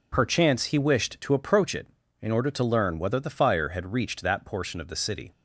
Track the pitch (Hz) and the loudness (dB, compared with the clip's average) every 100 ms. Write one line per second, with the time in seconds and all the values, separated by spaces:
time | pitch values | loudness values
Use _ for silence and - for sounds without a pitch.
0 | _ - 113 - 165 127 - 151 143 127 | _ 0 2 4 4 4 0 0 2 2
1 | - - - 139 - 208 180 - - _ | 0 -8 0 0 4 2 2 -4 -10 _
2 | _ _ 110 113 139 139 123 113 98 80 | _ _ -2 0 0 -2 2 2 2 0
3 | 92 127 131 - 131 90 73 87 90 120 | -2 -2 -4 0 2 4 0 -4 -4 -4
4 | 110 - 90 98 - 101 90 87 78 76 | -4 -4 -2 -2 -4 -6 -6 -8 -8 -6
5 | - 98 - _ | -6 -6 -10 _